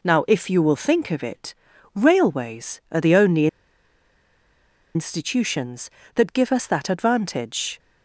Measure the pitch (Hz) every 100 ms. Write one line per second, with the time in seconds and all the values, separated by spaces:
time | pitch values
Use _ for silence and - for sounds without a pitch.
0 | 180 160 - 214 - 180 156 147 - 339
1 | 294 - 117 - - - _ _ _ 202
2 | 269 370 262 139 120 113 - - _ 165
3 | 165 180 202 160 151 _ _ _ _ _
4 | _ _ _ _ _ _ _ _ _ 165
5 | - 165 - 254 220 156 123 123 - _
6 | - - 214 - 247 254 - 160 - 180
7 | 233 240 196 139 117 - - - _ _